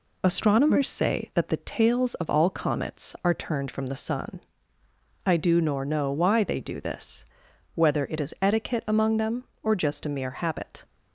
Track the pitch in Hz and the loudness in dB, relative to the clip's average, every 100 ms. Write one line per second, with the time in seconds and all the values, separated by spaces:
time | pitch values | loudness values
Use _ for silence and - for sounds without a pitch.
0 | _ _ 185 - 214 214 302 302 269 - | _ _ 0 4 4 4 4 4 0 0
1 | 120 64 - - - 156 - - 226 240 | 0 0 -2 -2 -2 -4 -4 2 2 2
2 | 254 - - 151 175 - 160 123 - - | 0 -2 0 2 2 0 -2 -2 -4 -8
3 | - - 175 170 - 143 139 - 131 135 | -12 -2 -2 -2 -2 -4 -4 -4 -4 -4
4 | - 143 - - _ _ _ _ _ _ | -2 -4 -4 -12 _ _ _ _ _ _
5 | _ _ 202 170 170 170 160 139 139 151 | _ _ 0 2 4 4 2 0 -2 0
6 | 139 143 180 226 180 139 - - - - | 0 2 2 2 0 -2 -4 -6 -6 -6
7 | - - - _ _ _ _ - 160 143 | -10 -16 -20 _ _ _ _ 0 2 2
8 | 143 156 143 - 196 220 - 233 - 214 | -2 -4 -6 0 0 0 -2 -4 0 2
9 | 220 220 220 240 - _ 220 214 147 - | 2 0 -2 -4 -10 _ -2 0 0 -2
10 | 151 139 131 135 170 - - - - _ | -4 -4 -4 -4 -4 -4 -10 -14 -20 _
11 | _ | _